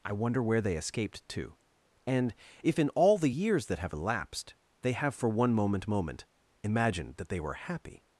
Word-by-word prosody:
I 100 - -4
wonder 120 +5 +1
where 115 -1 +3
they 95 -6 0
escaped 80 - -4
to, - - -8 0.5
and 125 -3 +2 0.3
if 165 +1 +3
in 155 -3 +4
all 205 +8 +7
the 150 -8 +3
years 185 - +1
that 95 - -2
have 90 -1 -6
elapsed, 75 - -3 0.3
they 125 - +2
have 140 +1 0
for 120 - 0
one 120 +2 +4
moment 100 -1 +1
moment 90 - -2 0.4
imagined 105 - 0
that - - -10
they - - -2
were - - -5
happy." - - -9
115 Hz, 190 wpm, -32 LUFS, 100-130 Hz, 0.5 s, all